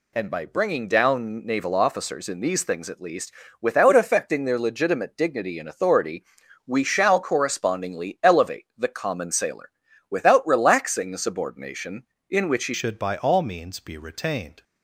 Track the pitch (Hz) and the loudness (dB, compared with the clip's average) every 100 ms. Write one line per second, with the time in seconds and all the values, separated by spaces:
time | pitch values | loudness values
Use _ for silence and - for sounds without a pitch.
0 | _ 117 101 90 92 170 214 147 107 110 | _ -6 -4 -8 -4 -2 -2 -4 2 4
1 | 127 131 110 113 110 110 90 92 123 - | 4 2 -4 -8 -4 -4 0 2 2 0
2 | - 69 - 90 131 185 - 85 85 - | -10 -10 -10 -6 -2 -2 -2 -6 -6 -12
3 | 90 87 - - - _ 113 143 240 269 | -10 -10 -12 -16 -20 _ 0 4 6 6
4 | - 220 - 147 135 123 117 113 165 151 | 4 0 0 -2 0 0 0 0 0 0
5 | 95 - 165 131 92 82 78 - 185 135 | -2 -2 -2 -2 -6 -8 -12 -2 4 4
6 | 80 82 _ _ _ _ - 131 139 - | 2 -10 _ _ _ _ -2 -2 0 2
7 | 202 185 - 156 139 - 95 92 90 85 | 4 4 2 0 0 0 -2 -2 -6 -8
8 | 92 - 175 170 120 71 _ _ 120 - | -10 2 4 6 2 -4 _ _ -6 -4
9 | 101 90 85 - 80 57 - _ _ _ | -6 -4 -4 -2 -4 -6 -18 _ _ _
10 | _ - 175 240 160 127 127 226 - - | _ 2 6 6 4 4 4 4 0 -6
11 | 95 92 117 92 73 62 67 67 90 104 | -6 -6 -6 -4 -8 -8 -12 -10 -10 -12
12 | _ _ _ 190 185 127 - 123 117 104 | _ _ _ -2 0 -2 -2 -4 -4 -4
13 | 98 101 131 185 143 87 87 - - 78 | -4 -2 0 0 0 -8 -12 -14 -12 -12
14 | 80 - 160 143 76 - _ _ | -12 -8 -6 -6 -8 -18 _ _